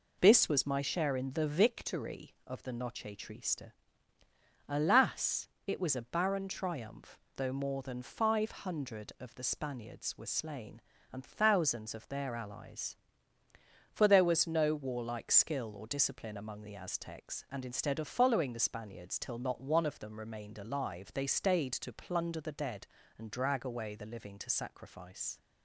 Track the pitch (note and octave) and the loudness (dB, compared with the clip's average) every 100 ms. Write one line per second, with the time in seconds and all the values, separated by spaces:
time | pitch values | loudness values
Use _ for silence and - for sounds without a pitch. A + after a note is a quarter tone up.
0 | _ _ F#3 B3 - C#3+ C#3+ C#3 C#3 F#3 | _ _ 8 10 6 2 4 0 0 0
1 | D3+ C3 C3 D3 D3+ D3+ A#3 - - - | 2 2 0 0 0 4 4 4 -4 -4
2 | A#2 A2+ - _ - B2+ C3 A#2+ B2 - | -4 -6 -10 _ -10 -6 -4 -2 -4 -4
3 | G#2+ G2+ - G#2+ - - G2 _ _ _ | -8 -8 -10 -6 -4 -4 -8 _ _ _
4 | _ _ _ _ _ _ - C#3+ D#3 A#3 | _ _ _ _ _ _ -4 0 6 6
5 | F#3+ - - - - _ - - F3 B2 | 6 0 -4 -4 -8 _ -4 0 0 0
6 | A#2 E3 F#3+ G3 G3 - F#3 D3+ A2 A2+ | 0 0 2 0 -2 -4 -2 -2 -6 -12
7 | - - _ - C3 C3+ C#3 C3+ C3 B2 | -16 -20 _ -2 -2 0 0 -2 -2 -6
8 | B2+ - A3 A3 G#3+ - G3 E3 C3+ A2 | -6 0 2 2 0 -4 -4 -4 -4 -6
9 | G#2+ - B2+ - B2 - D3 C3 A2 G#2+ | -8 -10 -12 -6 -6 -2 -4 -4 -10 -8
10 | - - A#2 - D#3+ C#3+ G#2+ A2 _ _ | -8 -6 -4 -4 -4 -6 -8 -14 _ _
11 | _ B2+ - - G#3+ G3+ D#3 A2+ G#2+ A2+ | _ -12 -12 2 4 6 4 -2 -6 -10
12 | - C#3 C3+ A#2 G#2 G2+ G2+ F#2+ - - | -6 -4 -4 -4 -6 -10 -12 -10 -10 -10
13 | _ _ _ _ _ - _ - _ - | _ _ _ _ _ -20 _ -20 _ 4
14 | G#3 G3 F3 E3 - D#3+ D3+ D3+ C3+ A#2+ | 8 10 8 4 2 4 4 2 0 -2
15 | A#2 A#2+ - - - C#3+ A2+ G#2 A2 C#3+ | -2 -4 4 4 4 -2 -4 -6 -6 -2
16 | - - A2 G#2+ G#2+ G#2 G#2+ G2 F#2 - | -2 -2 -8 -6 -6 -8 -10 -10 -8 -8
17 | - E2+ - - - C3+ B2+ - D3 C#3 | -8 -12 -10 -12 -6 -6 -4 -2 0 -2
18 | D3+ - C4 A3 C3+ A#2 - A#2 G#2+ F#2+ | -2 4 6 6 2 0 -2 -2 -8 -10
19 | F2+ - - A#2+ B2+ B2 C3+ D#3+ E3 - | -8 -6 -4 -2 0 -2 2 4 2 -4
20 | G#2+ G#2+ A2 A2 G#2 G#2+ G#2 C#3+ A#2 F2+ | -10 -8 -6 -8 -8 -8 -4 -2 -2 -4
21 | G2 - C#3 - G3 F3+ C3+ - - - | -6 -4 -2 0 2 2 2 -4 -8 -12
22 | - F3 E3+ E3 D3+ C#3+ C#3 G2+ - - | -2 -2 0 -2 -6 -2 -4 -4 -12 -20
23 | - - A2 B2 C3+ C3+ C3 A#2 A2 G#2 | -20 -12 -8 0 0 2 -2 -2 -4 -6
24 | A2 A2+ G#2 G2 - - - - - - | -8 -8 -8 -10 -4 -4 -4 -8 -14 -12
25 | F2+ - - - _ _ | -12 -8 -8 -8 _ _